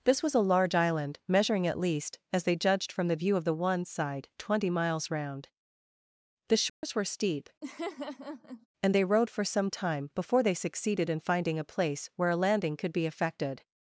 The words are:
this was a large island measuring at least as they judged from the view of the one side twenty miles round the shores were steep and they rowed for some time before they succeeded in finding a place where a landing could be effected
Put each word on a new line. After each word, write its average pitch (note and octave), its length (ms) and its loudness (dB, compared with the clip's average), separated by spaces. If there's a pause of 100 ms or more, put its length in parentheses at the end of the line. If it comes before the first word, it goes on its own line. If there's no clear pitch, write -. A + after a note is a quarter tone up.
this C4+ 200 4
was D#4 100 0
a G#3+ 140 4
large F#3 260 4
island D#3+ 540 0
measuring F#3+ 400 2
at E3 100 -2
least E3 420 -2 (140)
as F3+ 100 0
they F3 120 2
judged F#3+ 360 0
from F3 160 -2
the E3+ 80 2
view F3+ 200 0
of E3 100 0
the E3 80 2
one F3 320 0
side C#3 440 -4 (100)
twenty G#3 300 0
miles E3+ 420 0
round C#3+ 380 -6 (960)
the A3+ 100 4
shores - 380 -6
were G#3 100 0
steep D#3+ 440 -2 (1300)
and G3 100 4
they G3 100 4
rowed G#3+ 260 4
for G3+ 140 -4
some G3 280 0
time D3 420 -4
before E3+ 300 2
they G3 100 2
succeeded F3 560 -2
in D#3+ 100 -2
finding E3+ 380 -2
a D#3 60 -4
place D3+ 520 -4
where F3 140 0
a E3+ 60 2
landing F3+ 420 0
could F3+ 140 -4
be D#3+ 160 0
effected D#3 560 -4 (180)